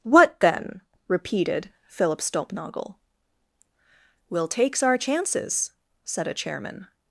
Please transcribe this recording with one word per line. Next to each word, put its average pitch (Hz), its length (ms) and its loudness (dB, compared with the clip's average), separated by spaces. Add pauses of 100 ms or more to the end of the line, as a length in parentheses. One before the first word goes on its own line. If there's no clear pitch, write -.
"What 311 360 6
then?" - 420 0 (260)
repeated 175 640 -2 (160)
Philip 160 320 0
Stulpnagel. - 760 -6 (1300)
"We'll 165 180 -2
takes 269 340 0
our 254 160 4
chances," - 760 -4 (320)
said 160 240 -6
a 147 60 -6
chairman. - 540 -10 (220)